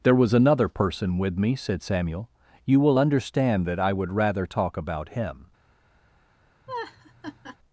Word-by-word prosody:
"There 125 0 +6
was 125 -3 +4
another 125 0 +5
person 95 -1 -2
with 95 -1 -2
me," 110 +6 +1
said 105 -8 -5
Samuel 90 +3 -4 0.4
"you 135 +1 +5
will 140 -2 +5
understand 130 -8 +1
that 90 +2 -4
I 95 +1 +1
would 95 -1 -4
rather 105 -3 0
talk - - -3
about - - -7
him." - - -8
105 Hz, 140 wpm, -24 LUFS, 95-130 Hz, 0.4 s, There